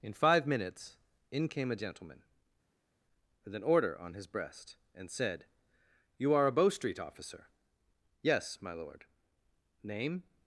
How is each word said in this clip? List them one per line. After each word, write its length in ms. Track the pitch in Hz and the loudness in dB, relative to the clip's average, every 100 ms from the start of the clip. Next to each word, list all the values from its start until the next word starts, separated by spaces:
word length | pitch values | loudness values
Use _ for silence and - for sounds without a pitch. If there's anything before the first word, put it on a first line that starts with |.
In 100 | 110 | -10
five 340 | 101 156 170 143 | 2 6 6 4
minutes 500 | 131 92 - - - _ _ _ | 0 -2 -8 -18 -20 _ _ _
in 180 | 135 160 | -4 -2
came 240 | 147 127 | -2 -4
a 40 | |
gentleman, 480 | 107 101 - 87 65 _ _ _ _ _ _ _ _ _ _ _ _ | -2 -6 -8 -16 -18 _ _ _ _ _ _ _ _ _ _ _ _
with 100 | - | -10
an 80 | 104 | -4
order 360 | 113 170 104 - | 4 4 4 -4
on 160 | 87 | -10
his 120 | 92 92 | -12 -6
breast, 520 | 107 76 - - - _ | -6 -6 -10 -20 -20 _
and 160 | - 92 | -16 -12
said, 340 | - 120 85 - _ _ _ _ _ _ _ | -4 -4 -4 -12 _ _ _ _ _ _ _
"You 160 | 139 | 4
are 140 | 147 139 | 6 6
a 60 | |
Bow 180 | 131 190 | 6 4
Street 280 | - 120 90 | 4 -4 -4
officer?" 500 | 78 - - 82 - _ _ _ _ _ _ _ | -10 -12 -16 -16 -20 _ _ _ _ _ _ _
"Yes, 400 | 147 131 - - | 2 2 -2 -12
my 100 | 95 | -10
lord." 320 | 85 76 69 - _ _ _ _ _ _ _ | -10 -12 -14 -20 _ _ _ _ _ _ _
"Name?" 400 | 107 104 135 180 - _ | -10 -6 -4 -6 -10 _